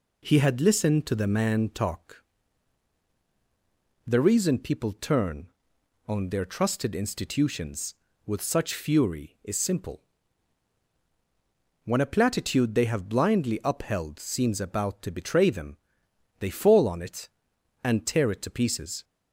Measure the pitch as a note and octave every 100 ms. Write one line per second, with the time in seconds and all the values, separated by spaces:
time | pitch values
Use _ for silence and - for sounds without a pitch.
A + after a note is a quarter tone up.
0 | _ _ - D3 C#3 B2 F3+ G#3+ D#3+ D3+
1 | - A2+ G2+ G#2 A2+ A2 A2 - G2 E2
2 | _ - _ _ _ _ _ _ _ _
3 | _ _ _ _ _ _ _ _ _ _
4 | - A#2+ D#3+ A#3 F3+ A#2+ - D3+ A2 -
5 | - C#3+ F#2+ D2 E2 _ _ _ _ _
6 | - G#2 F#2+ G2 F#2 - G3 - A#2 F2+
7 | G2+ - G2 - D3 - D2+ D2 - -
8 | _ _ - G#2 - E3 - - - D#3
9 | A2 D#2 C#2+ _ - G#2 - F#3 - C#2+
10 | _ _ _ _ _ _ _ _ _ _
11 | _ _ _ _ _ _ _ _ - B2
12 | C#3 - A#3+ F#3 - C3+ A#2+ A2 A#2 A2+
13 | F#2+ A#2 F3+ G#3+ B2+ A2 C3+ - - G2+
14 | D#2 D2+ - - B2 G2+ F#2+ G#2+ G2+ -
15 | - F2 - D#3+ F#3+ F#2 D2 C#2+ _ _
16 | _ _ _ _ G2 - G3 A3 A#2 E2+
17 | F2 - - _ _ _ _ _ B2 A2
18 | - E3 B2+ G2 - - A#2+ - D#2 -
19 | - _ _